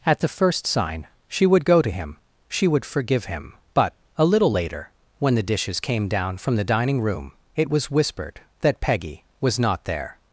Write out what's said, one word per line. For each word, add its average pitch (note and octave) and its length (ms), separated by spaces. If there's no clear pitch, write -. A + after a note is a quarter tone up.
At D#3 140
the D#3 80
first - 380
sign D#2+ 420
she - 180
would F3+ 200
go F3 160
to A2+ 100
him, D#2 260
she - 180
would D3+ 180
forgive B2+ 400
him. D#2 280
But A2 200
a D#3+ 80
little F#3+ 260
later, E2 420
when C3+ 160
the A2 80
dishes F#2+ 380
came A2 260
down F#2 300
from B2 180
the G#2 100
dining A#2+ 360
room, E2+ 320
it D#3+ 140
was D3+ 220
whispered C#3 500
that D3 200
Peggy F2 440
was B2 180
not A2 260
there. D2+ 340